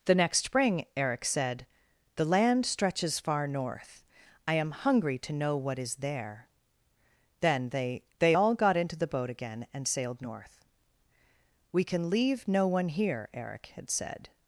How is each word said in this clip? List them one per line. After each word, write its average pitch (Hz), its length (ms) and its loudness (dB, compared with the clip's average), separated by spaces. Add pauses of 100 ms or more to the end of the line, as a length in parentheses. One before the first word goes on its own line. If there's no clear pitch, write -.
The 185 100 6
next 175 300 2
spring 240 400 2 (120)
Eric 135 280 -2
said: 127 420 -2 (480)
"The 160 100 0
land 233 400 4
stretches - 540 -2
far 147 280 -2
north. 135 560 -6 (440)
I 160 80 0
am 156 160 0
hungry 170 480 2
to - 140 -8
know 147 220 -2
what 135 220 -4
is 127 200 -8
there." 120 500 -8 (960)
Then 135 280 2
they 127 320 -4 (160)
they 165 180 6
all 208 220 6
got 196 220 4
into 170 180 -2
the 160 160 -2
boat 127 180 -2
again 117 440 -8
and 135 160 -4
sailed 123 320 -4
north. 110 420 -14 (1120)
"We 180 100 2
can 170 260 -2
leave 247 380 0
no 190 180 2
one 180 220 0
here," 151 460 -2
Eric 110 420 -12
had - 160 -12
said. - 380 -8 (180)